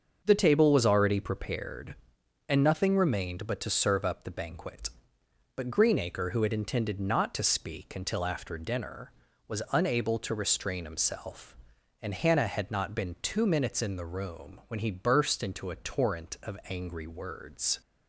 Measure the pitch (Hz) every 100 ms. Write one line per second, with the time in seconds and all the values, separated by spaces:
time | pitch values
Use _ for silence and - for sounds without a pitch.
0 | _ _ - 202 170 147 156 143 113 104
1 | 101 101 - - - 87 - - - -
2 | _ _ _ _ - 139 143 160 196 196
3 | 180 104 90 90 107 101 107 - 104 98
4 | 95 - - 90 82 80 - - - -
5 | _ _ _ _ _ - 123 123 233 156
6 | 90 - 90 110 107 110 104 123 107 98
7 | 95 123 233 - 104 - 95 78 - 92
8 | 90 101 87 87 - 80 82 123 92 -
9 | 127 _ _ _ - 107 104 143 175 120
10 | 113 113 - 107 101 - 98 92 80 82
11 | - - - - - - - _ _ _
12 | 110 101 165 165 107 - 95 104 87 110
13 | 92 85 - 208 226 156 127 - 107 92
14 | 85 92 98 82 73 - - 110 110 92
15 | 120 139 143 - 101 - 95 82 - -
16 | 120 85 80 - - 98 - 92 90 82
17 | 80 85 90 - 73 76 - - _ _